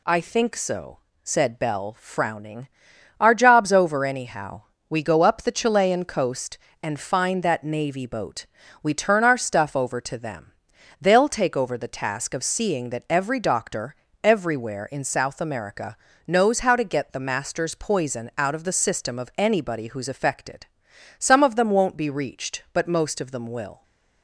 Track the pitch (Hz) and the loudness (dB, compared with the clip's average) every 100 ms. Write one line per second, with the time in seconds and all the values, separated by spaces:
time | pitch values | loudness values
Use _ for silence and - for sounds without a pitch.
0 | - 170 - 233 233 - - 101 69 67 | 0 -2 0 -2 -2 -4 -6 -6 -8 -20
1 | _ _ - - 131 117 123 101 101 113 | _ _ -4 0 0 -2 -4 -2 -6 -12
2 | - - 120 107 104 110 135 _ _ _ | -10 -4 -4 -6 -14 -16 -18 _ _ _
3 | _ _ 220 220 247 240 196 190 175 143 | _ _ 4 8 8 8 8 6 6 0
4 | 135 135 120 101 98 104 _ _ _ 160 | -2 -4 -8 -10 -12 -14 _ _ _ -2
5 | 151 160 185 - - - 240 208 190 180 | 2 6 6 4 -6 -2 0 2 2 0
6 | 180 - 127 127 - - _ _ 160 143 | -2 -2 -2 -4 -12 -14 _ _ -8 -8
7 | - 190 185 185 175 165 151 156 147 135 | -2 0 0 0 0 0 -2 -4 -4 -6
8 | 123 117 87 - - _ - - 151 147 | -8 -8 -8 -10 -18 _ -20 -6 -4 -2
9 | - 208 240 247 - 180 151 135 127 123 | 2 4 4 4 2 2 2 0 -2 -4
10 | - 123 117 87 - _ _ _ - _ | -8 -10 -10 -12 -18 _ _ _ -20 _
11 | 185 226 294 - 175 143 127 120 120 - | 6 6 6 0 0 0 -2 -4 -8 -6
12 | 113 104 - 135 - - 226 135 123 120 | -4 -4 -6 -6 -4 -2 -2 -2 -4 -8
13 | - 170 196 262 180 120 - 110 120 _ | 0 0 0 -2 0 0 -2 -8 -8 _
14 | _ _ 208 220 175 147 113 101 104 143 | _ _ 2 2 2 -4 -4 -8 -8 -8
15 | 131 156 131 - 165 131 101 - 107 104 | -4 -2 -2 -2 -6 -4 -8 -10 -12 -12
16 | _ _ - 180 202 233 247 240 208 151 | _ _ 0 2 2 2 2 2 2 -2
17 | - 135 135 131 143 - 160 - - 202 | -2 -6 -4 -4 -4 -6 -6 -8 -2 0
18 | 151 120 117 - 139 156 170 - - 175 | 0 -4 -8 -4 -4 -2 -4 -2 -2 -2
19 | - 123 123 - 208 202 127 113 113 135 | -6 -8 -8 -2 0 0 -2 -8 -8 -8
20 | 123 127 147 - - - - _ _ - | -8 -2 -2 -2 -16 -18 -20 _ _ -20
21 | - _ - 262 285 220 226 196 190 - | -20 _ 4 6 6 2 2 2 2 -2
22 | 151 139 135 - - - _ 175 165 170 | -4 -2 -6 -8 -12 -12 _ -4 0 0
23 | 151 - 127 127 117 120 98 - _ _ | -2 -4 -8 -8 -8 -8 -10 -14 _ _
24 | _ _ | _ _